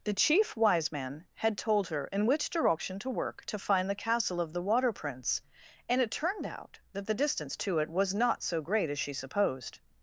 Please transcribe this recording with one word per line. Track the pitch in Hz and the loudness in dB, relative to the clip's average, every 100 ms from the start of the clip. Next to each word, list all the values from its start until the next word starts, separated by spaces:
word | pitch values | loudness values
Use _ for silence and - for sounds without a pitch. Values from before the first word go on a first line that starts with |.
The | - | -2
Chief | 202 - 330 427 - | 0 4 4 4 4
Wise | 220 170 156 | 4 4 0
Man | 147 131 147 - | -4 -4 -6 -12
had | - 220 208 | 0 0 0
told | 226 208 190 | 2 2 2
her | 151 139 | -2 0
in | 202 | 0
which | 214 302 - | 2 2 0
direction | 339 240 160 - 196 | 2 4 2 0 -4
to | 254 | -2
work | 202 123 - - | -2 -2 -4 -8
to | 202 | -6
find | - 185 190 | 2 2 2
the | 202 | -2
castle | 226 233 - 175 | 0 0 0 -2
of | 160 | -2
the | 170 | -2
Water | 185 233 254 | 2 2 2
Prince, | 214 147 131 - - _ - - - - | -2 -6 -4 -4 -6 _ -20 -20 -18 -2
and | 254 | 0
it | 226 | 0
turned | - 330 427 196 | 0 -2 -2 -6
out | 123 - - _ | -8 -14 -20 _
that | 196 196 | -8 -4
the | |
distance | 208 285 - 143 - | 0 0 -2 -6 -6
to | - 165 | -2 0
it | 151 | 0
was | 170 196 | 0 0
not | 196 240 - | 2 0 0
so | - 165 | -2 -4
great | 151 214 156 | 0 0 0
as | 143 | -2
she | - | -4
supposed. | 139 135 202 190 131 - - _ _ | -6 -4 2 2 0 -10 -16 _ _